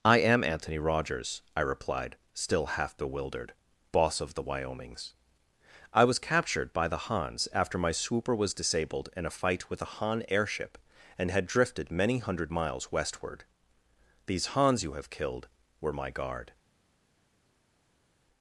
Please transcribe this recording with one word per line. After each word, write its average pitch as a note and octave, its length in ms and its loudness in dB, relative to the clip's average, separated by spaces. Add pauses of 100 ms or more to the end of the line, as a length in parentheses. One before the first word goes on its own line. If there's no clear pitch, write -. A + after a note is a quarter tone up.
"I A2+ 180 8
am A#2 220 6
Anthony D#2 360 -2
Rogers," D2+ 640 -2 (120)
I D#2+ 60 0
replied, C2+ 560 -4 (160)
still E2 320 0
half D2 320 -4
bewildered, C2+ 560 -6 (380)
"Boss D#2+ 280 4
of C#2+ 140 -6
the - 80 -6
Wyomings. C2 720 -8 (800)
I A#2 120 10
was B2 120 2
captured - 560 0
by E2 140 2
the D#2+ 180 -4
Hans C#2+ 480 -2
after F#2+ 240 0
my E2+ 140 2
swooper A#2 440 0
was G#2 200 0
disabled D#2 600 -2
in E2+ 120 -2
a D2+ 40 -2
fight - 380 0
with F2+ 100 -6
a - 140 -8
Han A2 340 -2
airship - 520 -2 (400)
and F#2 100 0
had F#2 160 2
drifted A#2+ 460 2
many G2+ 260 2
hundred E2+ 340 -4
miles D#2 440 -4
westward. - 500 -4 (840)
These F#2 300 0
Hans C3+ 280 6
you D2 100 -4
have C#2+ 160 -10
killed B1+ 400 -4 (320)
were D#2 100 0
my C2+ 200 -6
guard." B1+ 420 -6 (1900)